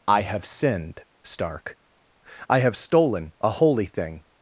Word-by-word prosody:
"I 105 0 +5
have 100 - -6
sinned, 80 -1 -2 0.2
Stark. - - -6 0.7
I 130 +1 +5
have 125 -5 +2
stolen 105 - +2
a 105 - +3
holy 135 -5 +3
thing. 80 -3 -8
105 Hz, 135 wpm, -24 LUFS, 85-130 Hz, 0.7 s, I